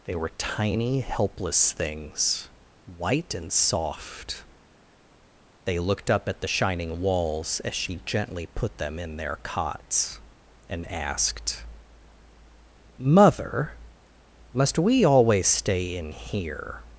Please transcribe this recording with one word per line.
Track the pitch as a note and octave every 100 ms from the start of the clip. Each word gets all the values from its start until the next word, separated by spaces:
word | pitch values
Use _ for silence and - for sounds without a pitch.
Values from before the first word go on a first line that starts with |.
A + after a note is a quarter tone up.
They | -
were | F2 D#2+ -
tiny, | - - G#2+ A2 A#2+ C3+
helpless | - - G2+ - F2+ - -
things, | - D#2+ D#2 D2+ - - - - - - _ - E2+
white | F2 C#3+ -
and | E2+ D#2+
soft. | - - E2+ D#2+ - - - - - - - - - - _ _ - - _ - _
They | - F2
looked | F2 G2+ -
up | G#2 -
at | -
the | -
shining | - G2+ F2 E2 E2
walls | F#2+ F#2 E2 D#2 D#2+ -
as | -
she | - - E2+ -
gently | G#2+ - F2 E2
put | - A2 -
them | D2 D#2
in | E2 D#2
their | D2+ -
cots, | - - D#2+ - - - - - - - - - -
and | E2+ E2
asked: | E2+ D2 C#2+ - - - - - - - - - - - - - - - - - -
"Mother, | B2+ F3 G3+ - - A#2+ D3+ - - - - - - - -
must | B2 C#3 -
we | F#3 C4
always | F3 C3+ A2+ G2+ F2
stay | - - F#2 F2+ F2+
in | D#2
here?" | D#2 - G#2 D#2+ D2 - - -